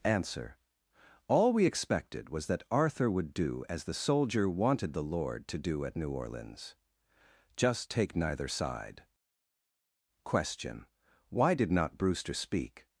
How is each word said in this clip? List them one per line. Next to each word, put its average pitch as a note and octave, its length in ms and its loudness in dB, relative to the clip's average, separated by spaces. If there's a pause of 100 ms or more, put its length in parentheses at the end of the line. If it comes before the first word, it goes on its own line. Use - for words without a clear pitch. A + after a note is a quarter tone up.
Answer. F2 540 -2 (680)
All G#3 260 6
we G#3+ 120 6
expected D2+ 680 0
was D#2 180 -4
that F2+ 240 0
Arthur C3+ 400 2
would F2+ 240 0
do B1+ 340 -2
as E2+ 160 -6
the E2 100 -4
soldier A#2 540 2
wanted F#2+ 460 0
the D#2 100 -2
Lord D2 440 -4
to F2 100 -6
do D2+ 260 -2
at C2 120 -6
New D#2 140 -2
Orleans A#1 640 -8 (800)
"Just - 340 0
take - 260 0
neither D2+ 320 0
side." A1+ 580 -6 (1160)
Question. B1 640 -2 (420)
Why C#3 260 2
did G#2+ 180 2
not E2+ 260 2
Brewster F2+ 360 0
speak? - 520 -4 (140)